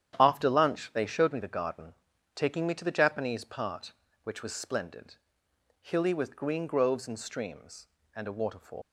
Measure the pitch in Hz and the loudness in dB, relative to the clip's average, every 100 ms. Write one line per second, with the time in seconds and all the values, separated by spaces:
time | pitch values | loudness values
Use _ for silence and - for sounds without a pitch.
0 | _ - 135 143 139 135 156 117 - 113 | _ 6 6 8 4 6 4 2 -4 -2
1 | 110 - 160 139 101 98 85 - 80 - | -2 2 2 2 -4 -4 -4 -6 -16 -20
2 | _ _ _ - 143 165 170 170 170 160 | _ _ _ -2 -2 0 -2 -2 -2 4
3 | 151 147 127 113 - - 107 87 - _ | 4 4 -4 -4 -8 -6 -4 -6 -12 _
4 | _ _ - - 107 - - 123 87 57 | _ _ -10 -8 -8 -10 -4 -4 -4 -12
5 | - - _ _ _ _ _ _ - 170 | -20 -20 _ _ _ _ _ _ -2 0
6 | 180 170 127 - 143 160 165 147 127 131 | 0 0 -4 -4 -4 -2 0 2 4 2
7 | 120 110 - - 104 73 92 - - _ | -4 -8 -8 -6 -6 -8 -18 -20 -20 _
8 | _ 113 104 101 107 92 - - - | _ -8 -8 -2 -4 -4 -12 -14 -12